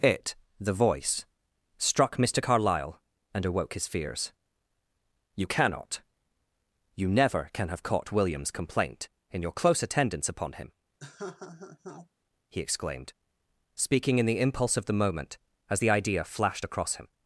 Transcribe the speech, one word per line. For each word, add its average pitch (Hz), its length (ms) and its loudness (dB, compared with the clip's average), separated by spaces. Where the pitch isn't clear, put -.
It, - 340 2
the 101 140 0
voice, 92 520 2
struck - 400 2
Mister 127 240 2
Carlyle 95 640 2
and 98 100 -2
awoke 90 300 0
his - 120 -6
fears. 69 460 -6
"You 95 100 -2
cannot - 540 0
you 95 120 0
never 98 460 2
can 92 160 -2
have 87 140 -8
caught - 280 -2
William's 87 400 0
complaint, - 580 -4
in 92 100 -4
your 85 100 -4
close 175 300 2
attendance 110 480 0
upon - 240 -6
him?" - 180 -14
he - 120 -8
exclaimed, 67 520 -6
speaking 127 460 2
in 117 60 4
the 110 140 2
impulse 127 380 2
of 107 80 -4
the 104 140 0
moment, 85 380 -2
as 101 120 0
the 113 120 4
idea 101 360 2
flashed - 400 -2
across - 320 -4
him. - 120 -16